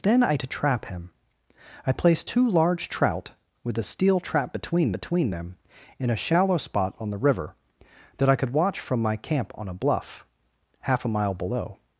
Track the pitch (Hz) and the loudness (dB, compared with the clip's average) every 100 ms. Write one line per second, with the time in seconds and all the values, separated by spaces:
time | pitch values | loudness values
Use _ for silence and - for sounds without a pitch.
0 | 190 247 240 147 131 - 147 123 - 90 | 4 4 4 0 -2 -2 0 0 -2 -10
1 | 90 _ _ _ _ _ - - - - | -10 _ _ _ _ _ -20 -6 -2 2
2 | 175 165 - 247 247 180 165 180 - - | 4 4 0 2 4 4 2 0 -6 0
3 | 123 85 - _ _ _ 120 113 - - | 0 0 -8 _ _ _ -4 -4 -4 0
4 | 190 185 - 147 127 - - 170 139 90 | 2 2 0 -2 -2 -8 -2 0 2 0
5 | - 175 127 87 87 90 _ - - _ | -2 0 0 -2 -8 -12 _ -20 -20 _
6 | 127 113 - 170 190 175 - 104 95 - | -2 -2 2 2 4 0 0 -2 -2 -2
7 | 107 101 139 104 76 - _ _ - - | -6 2 2 2 -4 -12 _ _ -20 -20
8 | - - 135 135 123 139 190 - - 120 | -20 0 2 4 2 0 0 -4 -4 -2
9 | 113 107 - 147 110 - 101 90 139 104 | 0 -2 -2 -2 -2 -8 -8 -2 0 -2
10 | - - - _ _ _ _ _ - 131 | -4 -20 -20 _ _ _ _ _ -2 -2
11 | 120 107 101 92 92 120 73 - _ | 0 0 0 -2 -4 -4 -6 -12 _